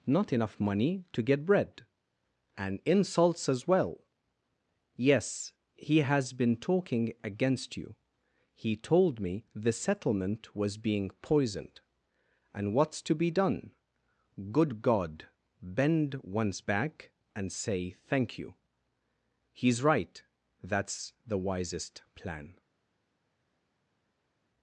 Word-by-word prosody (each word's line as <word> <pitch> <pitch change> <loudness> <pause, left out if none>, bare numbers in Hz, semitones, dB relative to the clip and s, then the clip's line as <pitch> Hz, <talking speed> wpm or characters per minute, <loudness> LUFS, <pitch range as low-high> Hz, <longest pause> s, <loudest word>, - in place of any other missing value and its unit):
Not 155 +6 +2
enough 115 -4 0
money 110 - +1
to 120 - 0
get 140 +5 +2
bread, 200 +1 +3 0.7
and 95 -1 -5
insults 170 -2 +4
as 130 +1 -1
well! 185 -2 +3 1.0
Yes, 130 -1 +2 0.2
he 155 +1 +3
has 140 -3 +2
been 120 -2 +2
talking 120 -5 0
against 115 +5 -1
you; - - -11 0.6
he 110 -1 -3
told 160 - +4
me 95 +4 -5
the 115 +2 0
settlement 110 - -2
was 105 0 -2
being 105 -3 -1
poisoned. 135 - 0 0.7
And 100 0 -3
what's 155 +3 +2
to 165 - +1
be 170 +2 +1
done? 190 +3 0 0.8
Good 140 -6 +2
God! 95 -11 +1 0.4
bend 140 - +1
one's 100 0 -2
back - - -2 0.2
and 95 -3 -6
say 90 -1 -3
thank 130 -1 -2
you. - - -11 1.0
He's 125 -1 +2
right, 150 - +2 0.4
that's - - -3
the 105 -3 -2
wisest 90 -2 -5
plan." 75 -1 -11
120 Hz, 110 wpm, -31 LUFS, 100-155 Hz, 1.0 s, insults